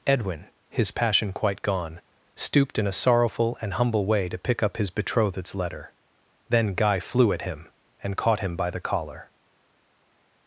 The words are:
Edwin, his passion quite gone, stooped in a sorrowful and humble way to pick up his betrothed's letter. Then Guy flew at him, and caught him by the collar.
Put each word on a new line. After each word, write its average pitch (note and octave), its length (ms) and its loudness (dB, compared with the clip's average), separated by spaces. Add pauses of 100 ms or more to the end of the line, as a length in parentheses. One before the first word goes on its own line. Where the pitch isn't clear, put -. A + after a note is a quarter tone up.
Edwin, F#2+ 380 0 (220)
his - 220 0
passion A2 420 0
quite G2+ 300 -2
gone, E2+ 400 -4 (340)
stooped - 440 2
in G#2 80 0
a G2 40 0
sorrowful A#2+ 680 2
and G2 120 -4
humble G#2+ 340 2
way G2+ 220 2
to F#2 80 -6
pick - 260 -2
up G#2+ 140 -2
his G2+ 120 -2
betrothed's G2+ 640 -2
letter. E2+ 400 -6 (560)
Then A2+ 240 2
Guy G2+ 260 2
flew A#2+ 340 2
at E2+ 100 -6
him, D#2 240 -8 (340)
and G2 160 -4
caught A2 220 2
him F2+ 160 -4
by F2 160 -2
the F2+ 100 -8
collar. D#2+ 500 -6 (1160)